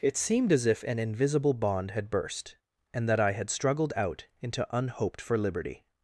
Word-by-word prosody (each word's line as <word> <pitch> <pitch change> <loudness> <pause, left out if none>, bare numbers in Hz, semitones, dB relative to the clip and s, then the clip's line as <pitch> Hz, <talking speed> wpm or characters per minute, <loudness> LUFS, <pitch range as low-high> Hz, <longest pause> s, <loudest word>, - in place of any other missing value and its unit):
It 415 -1 +2
seemed 230 -1 +3
as 135 -6 +5
if 110 -1 +3
an 125 - -3
invisible 140 +6 +2
bond 100 -5 -1
had 105 -1 -5
burst, - - -4 0.3
and 115 -1 -2
that 110 -1 +4
I 100 -2 +4
had 100 - -3
struggled 145 +2 +1
out - - -2 0.2
into 120 -2 -3
unhoped 125 0 -2
for 115 - 0
liberty. 100 -4 -4
120 Hz, 190 wpm, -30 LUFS, 110-140 Hz, 0.3 s, as